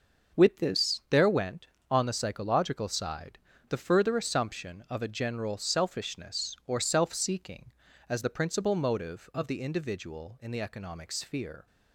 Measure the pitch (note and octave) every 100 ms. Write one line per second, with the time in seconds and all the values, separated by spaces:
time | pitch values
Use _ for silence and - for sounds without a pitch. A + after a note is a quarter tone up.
0 | _ _ _ - F#3+ - D#3+ F#2+ - -
1 | _ C#3 G3 D#3+ F#2 D#3 - _ _ C3
2 | B2 A2+ G#2+ G2+ G#2 B2+ F3+ C3+ G#2+ -
3 | E2+ D2+ - - _ _ _ C3+ - F3+
4 | G#3 A#3 - C#3 A2+ - F#2 F2+ A#2 B2
5 | A2+ G#2+ A#2+ A#2 A2 G2+ - D#3+ F3+ -
6 | - - F2+ - - - - B2 - D#3
7 | E3+ - - F#3 - - - _ _ -
8 | - A#2+ B2 - E3 - G3+ G3 C3+ A2
9 | E2 E2+ - - D#3+ B2 C3 E3 C3+ F#2+
10 | E2+ D#2+ E2+ A#2+ A#2 A#2 G#2 G#2+ F#2 E2
11 | D#2+ - - C#3+ F2+ - - _ _